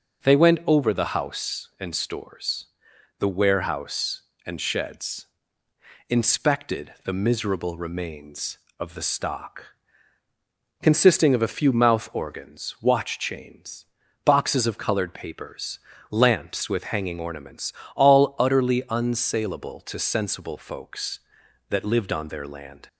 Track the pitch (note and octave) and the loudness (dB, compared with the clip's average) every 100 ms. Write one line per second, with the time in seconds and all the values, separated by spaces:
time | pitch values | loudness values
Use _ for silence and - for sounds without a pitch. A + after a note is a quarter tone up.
0 | _ _ C3+ C#3 E3+ E3+ - D3+ B2 F#2 | _ _ 4 8 6 6 4 4 4 0
1 | E2 E2+ C#2+ - - - - _ F2+ D#2 | 0 -2 -4 -8 -10 -10 -14 _ -8 -6
2 | - D#2 - - - - - _ _ _ | -6 -8 -10 -10 -8 -8 -12 _ _ _
3 | _ _ G2+ F#2 G2+ F#2+ E2+ D2 C#2+ - | _ _ -2 2 4 4 0 -4 -6 -6
4 | - - _ _ - E2+ - G2 D#2 - | -6 -8 _ _ -10 -8 -4 -4 -6 -8
5 | - - - _ _ _ _ _ - - | -12 -12 -16 _ _ _ _ _ -20 -20
6 | _ A#2+ - - D3+ C#3+ - D2+ D2+ - | _ 0 2 2 0 0 -4 -8 -8 -10
7 | - F#2+ G#2+ A#2 G#2 F#2 F2+ E2+ E2+ F2 | -6 0 2 0 0 -2 -2 -4 -6 -4
8 | F2 D2+ D2 D2 - - _ _ F2 F2 | -6 -8 -14 -10 -10 -12 _ _ -10 -6
9 | - - F2 C#2+ - - - _ _ _ | -6 -4 -6 -6 -12 -18 -20 _ _ _
10 | _ _ _ _ _ _ _ _ - D3+ | _ _ _ _ _ _ _ _ 2 6
11 | F#3+ - D3+ B2 A2 - D3 A#2+ A#2+ A2+ | 6 6 4 4 0 2 2 4 4 4
12 | - F2+ D#2 C#2+ C#2+ D#2 - - A#2 A#2+ | 0 -6 -6 -10 -16 -14 -14 -2 2 2
13 | - - - E2 C#2+ D2+ - - _ _ | -2 -8 -6 -8 -12 -18 -18 -18 _ _
14 | _ _ - C#3+ - C3+ A2+ G#2+ - G2 | _ _ 4 4 4 0 0 -2 -2 0
15 | F2+ - E2+ - D2 - - - _ - | -2 -6 -12 -12 -16 -12 -14 -14 _ -20
16 | - A2 B2 F#2+ D#2+ - - F#2 - G#2+ | -6 2 4 4 -2 -10 -4 -4 -2 -4
17 | F#2+ E2+ E2+ D#2+ C#2 - - - - - | -4 -6 -6 -8 -12 -12 -12 -12 -14 4
18 | C#3 C#3 C#3 - C3 C3+ B2+ B2 - A#2 | 8 8 6 2 2 2 2 0 0 -2
19 | A#2+ A2+ - A2+ G#2+ D#2 C#2 C2+ - D#2+ | 0 -2 -2 -2 -2 -6 -8 -12 -10 -6
20 | - A2+ G#2 - E2 D2+ - C#2+ C2+ - | -2 -2 -2 -6 -8 -10 -8 -10 -10 -10
21 | - - _ _ _ _ _ G2 G#2 A#2 | -10 -10 _ _ _ _ _ -2 0 0
22 | G2 E2+ D#2 D#2 C#2+ C#2+ C#2 C#2+ - | 0 -4 -4 -8 -8 -12 -14 -18 -20